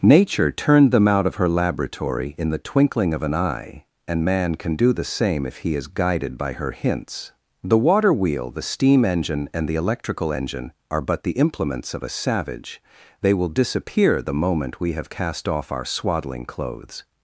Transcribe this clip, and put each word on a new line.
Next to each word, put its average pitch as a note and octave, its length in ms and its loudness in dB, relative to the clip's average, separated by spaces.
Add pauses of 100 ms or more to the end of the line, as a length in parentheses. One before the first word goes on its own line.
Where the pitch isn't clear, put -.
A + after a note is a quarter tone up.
Nature C3+ 460 6
turned D3 400 6
them G#2 180 6
out G2 200 4
of D#2+ 80 -2
her F2+ 120 2
laboratory C#2+ 920 -2
in D#2+ 100 0
the D#2 80 0
twinkling A#2 560 2
of C#2+ 80 -2
an D2 140 0
eye C#2+ 480 -4 (240)
and E2 180 0
man F2+ 300 0
can D#2+ 200 -4
do A#2+ 160 4
the E2 120 -2
same D#2 420 -2
if B1+ 120 -8
he D#2+ 180 -2
is C#2 100 -4
guided D#2 540 -2
by C#2 140 -4
her C2 180 -6
hints. - 640 -6 (300)
The G2 140 4
water F#3 340 4
wheel, D2+ 380 0
the D2 140 -8
steam C3+ 420 4
engine D#2+ 480 0
and D#2+ 160 -2
the D#2+ 60 0
electrical F2 580 -2
engine C2 400 -6 (180)
are D2+ 120 -2
but E2 220 -4
the E2 140 -2
implements D2+ 560 -2
of A#1 80 -8
a B1 80 -8
savage, D2+ 720 -6 (380)
they G2 140 4
will F2+ 160 0
disappear A#2+ 720 0
the C#2+ 120 -4
moment D#2 460 -2
we F2 140 -2
have D#2 160 -8
cast F2 400 -6
off D2 200 -4
our B1+ 140 -6
swaddling C#2+ 640 -4
clothes. - 580 -10 (200)